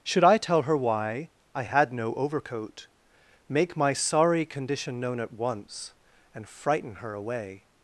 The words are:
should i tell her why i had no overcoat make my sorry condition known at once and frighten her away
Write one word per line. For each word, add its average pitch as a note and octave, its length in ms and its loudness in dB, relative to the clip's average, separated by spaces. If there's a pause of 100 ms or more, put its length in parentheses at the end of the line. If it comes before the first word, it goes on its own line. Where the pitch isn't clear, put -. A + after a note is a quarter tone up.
should - 200 2
i G3 140 8
tell E3+ 260 2
her D3+ 120 2
why A#2 540 0 (240)
i C#3 80 -4
had C3 320 2
no A#2 220 -4
overcoat B2+ 720 -6 (640)
make D#3 260 0
my C#3+ 160 4
sorry E3 540 2
condition C3+ 520 -6
known B2 220 -4
at A2+ 140 -6
once A2 580 -6 (420)
and G#2+ 140 -14
frighten C#3+ 480 -4
her A2+ 160 -10
away G#2 520 -8 (200)